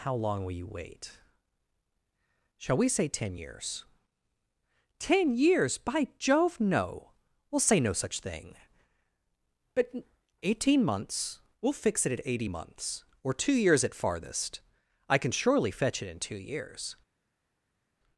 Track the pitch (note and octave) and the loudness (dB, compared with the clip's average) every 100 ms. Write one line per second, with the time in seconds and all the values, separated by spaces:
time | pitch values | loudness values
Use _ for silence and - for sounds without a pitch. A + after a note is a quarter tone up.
0 | C#3 B2+ G#2+ G2+ F#2 F2 F2+ F2+ E2 - | -2 -2 0 -2 -4 -6 -8 -10 -12 -14
1 | - - _ _ _ _ _ _ _ _ | -18 -18 _ _ _ _ _ _ _ _
2 | _ _ _ _ _ _ - C3+ B3 - | _ _ _ _ _ _ 0 2 2 2
3 | D3+ - G#2+ F2+ C#2+ - - - - _ | 0 -2 -6 -6 -12 -12 -10 -12 -14 _
4 | _ _ _ _ _ _ _ _ _ _ | _ _ _ _ _ _ _ _ _ _
5 | - F#4+ E4 A#3+ D4+ F4 C#3 - - D4+ | 2 4 4 4 4 4 2 0 -2 -2
6 | C#4 _ B3+ D4 F4 - G3+ D3 F2+ F2 | -2 _ 2 4 4 2 2 2 0 -8
7 | - _ _ _ _ D4 - G3 A2+ F2+ | -16 _ _ _ _ 0 4 4 4 0
8 | F#2 - F#2+ E2 F2+ - _ _ _ _ | -4 -8 -8 -10 -14 -20 _ _ _ _
9 | _ _ _ _ _ _ _ - B3 B3 | _ _ _ _ _ _ _ -2 -2 -6
10 | - _ _ _ F3 A3 - C#4+ F3 G2 | -14 _ _ _ -4 0 4 4 4 0
11 | B2 - - - _ _ B3 C#4+ A3 G3+ | -4 -6 -8 -10 _ _ -2 0 0 0
12 | D#3 A#2+ - A#2+ G#2+ E2+ - - - - | -2 -2 -4 -4 -4 -6 -10 -12 -10 -10
13 | _ _ C3 - - C4+ G3 C#3+ A#2+ - | _ _ -6 -2 2 4 6 6 4 -2
14 | G2+ E2+ - - - - _ _ _ _ | -4 -4 -6 -8 -8 -10 _ _ _ _
15 | _ C#3 C3+ - A#3+ C#4 E3 - C3+ - | _ 0 2 0 2 2 0 0 -2 -2
16 | F#2+ E2+ - G#2+ - C#3 C3+ - - - | -10 -10 -10 -10 -8 -10 -10 -12 -12 -14
17 | _ _ _ _ _ _ _ _ _ _ | _ _ _ _ _ _ _ _ _ _
18 | _ | _